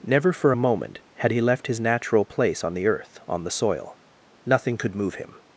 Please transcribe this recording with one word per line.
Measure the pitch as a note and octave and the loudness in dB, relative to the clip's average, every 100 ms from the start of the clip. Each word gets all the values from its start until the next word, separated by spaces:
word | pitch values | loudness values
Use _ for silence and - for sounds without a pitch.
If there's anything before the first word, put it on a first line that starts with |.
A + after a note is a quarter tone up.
Never | - C#3 F3+ | 2 2 2
for | E3+ D3 | 2 2
a | |
moment | B2 B2+ G#2 A1 - _ | 4 2 0 -4 -12 _
had | - A#2 | -2 0
he | A#2 | 2
left | A#2+ B2+ - | 2 0 -2
his | A2+ | -2
natural | A2+ A#2 - A2 | 0 0 2 2
place | G2 - A#2 D#2+ | 2 0 0 0
on | E2+ | -4
the | F2+ G2+ | 0 0
earth, | F2 - - - | 0 -6 -18 -6
on | E2+ | -6
the | F2 | -4
soil. | - A2 D2+ - - _ _ _ _ - | -2 -2 -2 -6 -18 _ _ _ _ 0
Nothing | C3 - A#2 | 0 0 -4
could | A2+ | -4
move | G2 G2+ - | -2 -4 -4
him. | E2 - _ | -16 -18 _